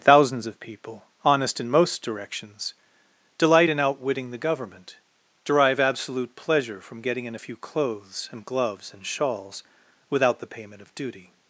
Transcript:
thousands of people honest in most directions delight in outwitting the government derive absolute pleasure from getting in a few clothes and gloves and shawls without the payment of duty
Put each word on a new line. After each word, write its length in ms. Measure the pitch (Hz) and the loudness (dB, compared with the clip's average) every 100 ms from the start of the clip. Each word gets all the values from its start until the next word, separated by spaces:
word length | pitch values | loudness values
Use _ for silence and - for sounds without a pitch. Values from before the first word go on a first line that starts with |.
thousands 440 | - 143 135 123 110 | 10 8 6 -2 -8
of 120 | - | -12
people 460 | 117 107 - 110 _ _ | -18 -16 -16 -18 _ _
honest 360 | 147 139 131 - | 2 2 0 -4
in 100 | 120 | 2
most 320 | 143 170 - | 2 2 -2
directions 720 | - 107 101 - 107 104 - _ _ _ _ _ _ - | -8 -8 -10 -12 -14 -12 -12 _ _ _ _ _ _ 0
delight 320 | 156 160 170 | 6 6 6
in 140 | 147 | 2
outwitting 500 | 139 139 131 131 127 | 0 -2 -4 -4 -6
the 80 | 120 | -6
government 600 | 156 151 110 95 - - _ _ _ _ | -4 -4 -8 -14 -20 -20 _ _ _ _
derive 360 | - 147 135 131 | 0 4 4 4
absolute 560 | 135 127 - 127 123 - | 0 0 -6 -6 -6 -8
pleasure 440 | - 156 120 98 | 0 0 0 -12
from 200 | - 117 | -14 -10
getting 240 | 120 123 | -6 -6
in 100 | 120 | -8
a 60 | 113 | -12
few 180 | - 117 | -14 -14
clothes 720 | - 156 135 107 98 95 - | -8 -4 -4 -4 -10 -14 -12
and 140 | 120 | -14
gloves 480 | 104 127 120 98 - | -8 -4 -4 -6 -16
and 140 | 98 95 | -14 -12
shawls 580 | - 143 104 98 - _ _ _ _ _ | -4 -2 -4 -10 -18 _ _ _ _ _
without 300 | 139 127 117 | 0 0 0
the 60 | 110 | -10
payment 360 | - 104 101 | -14 -16 -20
of 120 | 101 | -20
duty 420 | - 135 101 90 _ | -10 -10 -12 -20 _